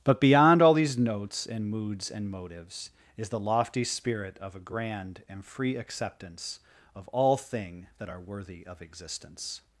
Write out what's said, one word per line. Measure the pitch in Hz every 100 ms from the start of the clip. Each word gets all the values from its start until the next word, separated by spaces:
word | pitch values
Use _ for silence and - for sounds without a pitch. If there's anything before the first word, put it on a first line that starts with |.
But | - 127
beyond | 139 143 156 170
all | 165
these | 156 151 123
notes | 117 104 101 -
and | - 113 104
moods | 110 107 101 -
and | 104 101
motives | 95 90 85 87 - - _ _ -
is | 107
the | 113
lofty | 101 113 117 127
spirit | 120 - 123 110 95 -
of | 98
a | 92
grand | 90 110 113 104 95 87 -
and | 98
free | - - 131
acceptance | 127 107 - 107 _ 90 85 - - _ _ _
of | 101 90
all | 123 135 139
thing | - 117 92 87 92 _
that | 98
are | 90
worthy | 90 101 92 85
of | 90 90
existence. | 82 82 85 - 80 - - - _ _